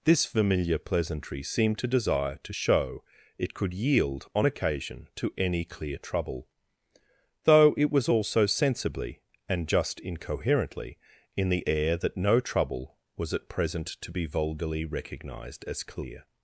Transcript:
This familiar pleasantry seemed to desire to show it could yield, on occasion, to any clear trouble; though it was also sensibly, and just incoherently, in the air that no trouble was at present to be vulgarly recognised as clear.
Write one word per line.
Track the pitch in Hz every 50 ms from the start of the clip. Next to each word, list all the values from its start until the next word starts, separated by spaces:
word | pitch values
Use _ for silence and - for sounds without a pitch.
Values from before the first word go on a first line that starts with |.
| _
This | 160 165 156 -
familiar | - - 113 104 98 98 92 90 82 82 78
pleasantry | - - 95 87 82 80 82 76 - - 76 69 67
seemed | - - - 110 110 107
to | - - 120 127
desire | 127 101 98 78 69 69 69 69 - -
to | -
show | 101 - - - 104 82 69 65 65 65 _ _ _ - _ _ _
it | - - -
could | - - 104 92
yield, | 87 95 110 143 143 110 76 71 67 67 - -
on | _ 104 117
occasion, | 139 - - - 82 76 69 - - 62 62 76 _ _
to | - - 107 - -
any | 95 92 90 85 85
clear | _ - - 80 73 69
trouble; | - - - - 87 80 78 67 64 - _ _ _ _ _ _ _ _ _ _ _ _ _ _ _ _ _ _ _ _
though | 160 156 156 151 151 - -
it | 147 147
was | 147 139 123
also | - 123 113 104 - - 113 107
sensibly, | 98 - - 147 139 127 - - 80 71 69 62 60 71 _ _ _ _ _ _ -
and | 95 87 80
just | - - 90 78 - - -
incoherently, | - 95 85 - - - 78 73 - 120 147 127 92 - - - 57 58 - _ _ _ - _ _ _ _
in | - 95 92
the | 90 90 -
air | - 78 76 76 80 85
that | 87 - - -
no | 92 90 101 110 127
trouble | - - - 95 80 65 67 64 67 - _ _ _ _ _
was | - 85 78
at | 92 - _
present | _ - - 85 82 - 82 78
to | - - _ - -
be | 82 90 85
vulgarly | 76 - 80 78 78 80 76 82 80 78 80 80
recognised | 76 73 71 - - - - - 71 60 55 57 62 - - - -
as | 73 - -
clear. | - - - 71 62 58 - - _ _ _